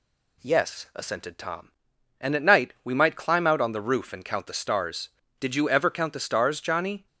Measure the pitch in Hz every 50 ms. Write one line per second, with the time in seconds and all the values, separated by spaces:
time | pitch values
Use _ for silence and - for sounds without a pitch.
0 | _ _ _ _ _ _ _ _ - 123 160 147 85 - - - - _ _ -
1 | - - 104 87 - 87 87 - - 95 85 82 - - _ _ _ _ _ _
2 | _ _ _ _ 131 135 147 147 139 185 202 156 123 - - _ _ 123 127 135
3 | 151 160 - - - - 165 175 175 160 156 143 123 113 110 107 104 117 131 117
4 | - - - 95 - - 113 101 - - 92 - - - 110 101 90 82 - -
5 | - - _ _ _ _ _ _ - 131 123 143 151 127 127 143 156 170 - -
6 | 165 156 - 131 - - - 110 120 139 151 - - - 160 170 180 196 202 196
7 | _ _ _ _